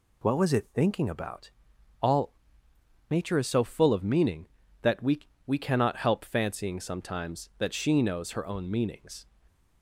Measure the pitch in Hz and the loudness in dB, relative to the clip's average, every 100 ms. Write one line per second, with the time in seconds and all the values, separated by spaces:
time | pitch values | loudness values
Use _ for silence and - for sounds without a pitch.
0 | _ _ 107 139 185 123 - - 175 202 | _ _ -2 2 2 2 0 0 0 0
1 | 120 80 78 60 - _ _ _ _ _ | -4 -4 -10 -12 -20 _ _ _ _ _
2 | 120 143 - _ _ _ _ _ _ _ | 2 2 0 _ _ _ _ _ _ _
3 | _ 160 - 165 127 131 117 - 160 101 | _ -2 0 -2 2 2 0 4 4 4
4 | 98 147 143 78 90 _ _ - 120 110 | 2 2 2 0 -14 _ _ 0 0 2
5 | 127 147 _ _ - 143 - 127 120 - | 0 -2 _ _ -4 -4 0 2 2 2
6 | 123 110 - 117 107 - 98 92 - 92 | 0 0 0 -2 0 -2 -6 -6 -6 -8
7 | - 90 85 85 - _ 98 - 147 151 | -6 -6 -6 -10 -14 _ -4 -2 2 2
8 | 113 87 85 - 80 101 90 113 107 76 | 2 -2 -6 -8 -6 -6 -4 -2 -2 -6
9 | - - - _ _ _ _ _ | -16 -20 -20 _ _ _ _ _